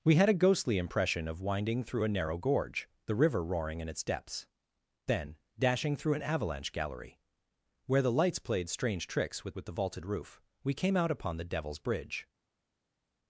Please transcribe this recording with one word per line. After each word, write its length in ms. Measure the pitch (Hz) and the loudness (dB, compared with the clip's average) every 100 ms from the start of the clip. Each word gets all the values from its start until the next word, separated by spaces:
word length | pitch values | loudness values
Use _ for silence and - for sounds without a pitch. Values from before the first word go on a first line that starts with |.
We 120 | 156 | 6
had 140 | 156 202 | 6 6
a 140 | 190 | 6
ghostly 360 | 185 190 - 98 | 6 4 2 0
impression 480 | 87 107 92 85 80 | 2 0 0 0 -4
of 160 | 82 | -4
winding 400 | 95 98 104 117 | -2 0 0 -2
through 220 | 120 123 | -2 0
a 100 | 110 | 0
narrow 240 | 98 80 87 | 0 0 -2
gorge, 500 | 131 131 64 - - _ | 0 0 0 -8 -10 _
the 80 | - | -4
river 300 | 107 160 113 | 2 4 2
roaring 380 | 85 87 80 80 | 0 -2 -2 -4
in 80 | 80 | -6
its 140 | 78 | -4
depths; 440 | - 85 - - - _ _ _ _ _ | -4 -4 -6 -14 -14 _ _ _ _ _
then, 320 | - 104 76 78 _ - | -2 -2 -2 -12 _ 0
dashing 360 | 127 123 156 | 2 2 -2
through 200 | 143 156 | 0 0
an 80 | 151 | -2
avalanche 480 | 139 156 95 71 69 | -2 -2 -2 -4 -6
gallery 480 | 82 76 62 - - _ _ _ _ _ _ | -4 -4 -6 -12 -18 _ _ _ _ _ _
(where 160 | - 135 | 2 2
the 100 | 127 | 4
lights 280 | 123 180 - | 4 2 0
played 280 | - 101 85 | -2 -2 0
strange 380 | - 120 92 | -2 -2 -2
tricks 380 | - - 80 - | -2 -2 -2 -4
with 140 | 98 | -8
with 140 | 92 - | -8 -8
the 40 | |
vaulted 340 | 87 95 - | -4 -4 -4
roof), 360 | 87 98 - - _ _ | -4 -4 -6 -18 _ _
we 80 | 135 | -4
came 240 | 139 190 190 | -2 0 2
out 140 | 165 | 0
upon 260 | 139 92 82 | -2 -4 -4
the 80 | |
Devil's 340 | 85 85 76 76 | -4 -4 -4 -6
Bridge. 480 | - 98 - - - _ _ _ _ _ _ _ _ _ | -4 -4 -4 -10 -10 _ _ _ _ _ _ _ _ _